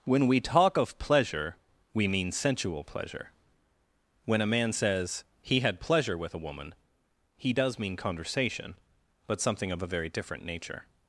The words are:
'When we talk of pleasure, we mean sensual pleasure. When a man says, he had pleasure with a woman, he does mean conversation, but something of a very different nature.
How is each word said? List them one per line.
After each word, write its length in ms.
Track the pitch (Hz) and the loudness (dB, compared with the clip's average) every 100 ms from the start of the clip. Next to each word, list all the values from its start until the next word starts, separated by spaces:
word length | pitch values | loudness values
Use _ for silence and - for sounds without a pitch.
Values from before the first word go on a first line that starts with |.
'When 220 | - 131 | 4 4
we 160 | 127 131 | 6 4
talk 380 | - 151 185 160 | 6 6 6 4
of 200 | 120 - | 0 -4
pleasure, 600 | - 147 117 78 78 - _ _ _ | 2 4 4 -2 -4 -8 _ _ _
we 160 | 110 101 | 0 2
mean 240 | 95 90 | 2 0
sensual 520 | - 139 127 98 76 | -2 -2 -2 -4 -6
pleasure. 480 | - - - - - _ _ _ _ _ _ _ _ _ | -8 -8 -8 -10 -14 _ _ _ _ _ _ _ _ _
When 160 | - 110 | 0 2
a 60 | 107 | 2
man 260 | 117 117 | 2 0
says, 540 | 107 110 95 90 - - _ | 0 0 0 -2 -8 -14 _
he 200 | - 131 | 0 2
had 180 | 120 90 | 2 -2
pleasure 360 | - 160 117 85 | 0 2 2 -4
with 200 | 85 85 | -4 -6
a 20 | |
woman, 380 | 80 69 73 - _ _ _ _ _ _ | -8 -10 -12 -16 _ _ _ _ _ _
he 160 | 131 | -2
does 280 | 123 131 113 | 0 0 -2
mean 160 | 101 92 | -6 -4
conversation, 800 | 107 82 82 - 123 - - 92 _ _ _ _ | -4 -4 -4 -2 -2 -4 -12 -18 _ _ _ _
but 140 | - 107 | -6 -2
something 320 | 123 104 95 | 0 -2 -2
of 100 | 87 | -4
a 60 | 90 | -2
very 220 | 90 82 | -4 -4
different 340 | 107 - - | -6 -8 -10
nature. 420 | - 85 - - - _ | -8 -10 -10 -12 -14 _